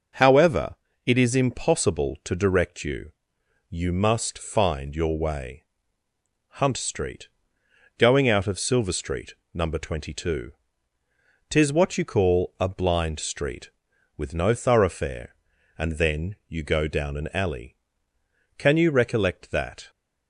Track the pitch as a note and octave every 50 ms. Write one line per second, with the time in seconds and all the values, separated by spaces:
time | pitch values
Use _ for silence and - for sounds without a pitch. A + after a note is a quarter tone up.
0 | _ _ _ - - C3+ C3+ C#3 E3 F3 B2 D#2 A#1+ - - _ _ _ _ _
1 | _ C3 B2 B2+ B2+ A#2+ B2 C3 B2+ B2 - - - - E3 - - - E2 D#2
2 | C#2+ C2+ C2+ - _ - F#2+ F2 G2+ G2 F#2 F2+ E2+ - _ - - D#2 C2+ A1+
3 | - D2+ _ _ _ _ _ _ _ _ _ _ _ _ - E2+ E2+ F2+ F2 F#2
4 | G2+ G#2+ A2+ A#2 - - - - - - - A2+ G2+ F2 D2+ C2+ C#2 C#2+ C#2+ D#2+
5 | E2 D#2 D#2+ D#2 D#2+ D#2 D2+ C#2+ C2 B1 C2 C#2+ _ _ _ _ _ _ _ _
6 | _ _ _ _ _ _ _ _ _ _ - - D3 C#3 A#2+ - - - - -
7 | D2+ B1+ - - - _ _ _ _ _ _ _ _ _ _ _ _ _ _ -
8 | A2+ A#2 C3 C#3 C#3 B2 G#2+ G2+ F#2+ G#2+ F#2+ - - - B2 B2+ A2 F#2 - -
9 | - - C#2 A#1+ - - - _ _ _ _ E2+ E2 D#2+ D2+ D#2 - - E2 D2+
10 | - - D2+ - - F2 D#2 C2+ A#1 - - _ _ _ _ _ _ _ _ _
11 | _ _ _ _ _ _ _ _ _ _ - D3+ D#3 C#3 C#3+ E3 F#3 - - -
12 | E3+ - - A2+ F#2+ F2+ F2 F2+ F2+ - _ _ F#2 F#2+ F#2+ - F2+ F2+ F2 E2+
13 | E2 D#2+ D#2 - - - - - - C2+ B1 - - - _ _ _ _ _ _
14 | _ _ _ - D2+ C#2 E2 E2 F2 G#2 B2 - - C3 A#2+ A2+ G2 E2+ - -
15 | - C#2 B1+ A#1+ A#1 - _ _ _ _ _ _ _ _ _ - D#2+ E2 D#2+ D2+
16 | E2 D#2+ D2+ D2+ E2 F#2+ G#2 _ _ _ - E2 D2+ - E2+ D#2 D#2 D#2+ - D#2+
17 | D2 C#2+ C#2+ D2 D#2 - - F#2 G2 F2 C#2+ A#1 A#1 - _ _ _ _ _ _
18 | _ _ _ _ _ _ _ _ _ _ _ - - C#3+ D3 E3 E3+ E3+ C#3+ B2+
19 | A#2 - - A2+ G2 F2+ - _ - _ - D#2 C2 B1 - - - - _ _
20 | _ _ _ _ _